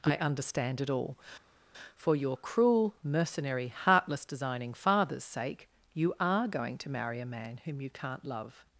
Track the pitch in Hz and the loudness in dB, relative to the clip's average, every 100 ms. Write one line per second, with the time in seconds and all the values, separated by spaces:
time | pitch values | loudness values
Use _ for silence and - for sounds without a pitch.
0 | 156 147 156 139 - - 123 131 139 131 | 0 0 0 -2 -4 -4 -4 -4 -2 -2
1 | 123 131 - - _ _ _ - - _ | -4 -8 -16 -20 _ _ _ -20 -20 _
2 | - 151 135 131 - - 240 226 220 - | 2 2 2 -4 -2 6 8 8 4 0
3 | 143 151 170 - 139 127 123 - - 185 | 0 2 2 -2 -2 -2 -4 0 6 6
4 | - 143 - 135 131 123 120 120 190 202 | 4 -6 -6 -4 -4 -4 -6 0 2 4
5 | 196 131 - - 127 170 - _ _ - | 2 -2 -8 -6 -6 -6 -16 _ _ -2
6 | 170 - 180 196 233 151 120 127 139 131 | -2 0 0 0 0 -2 -4 -6 -6 -4
7 | 117 117 123 117 113 127 - 143 135 - | -4 -6 -8 -8 -10 -10 -8 -8 -8 -8
8 | 135 131 143 117 110 - _ | -8 -8 -8 -8 -10 -16 _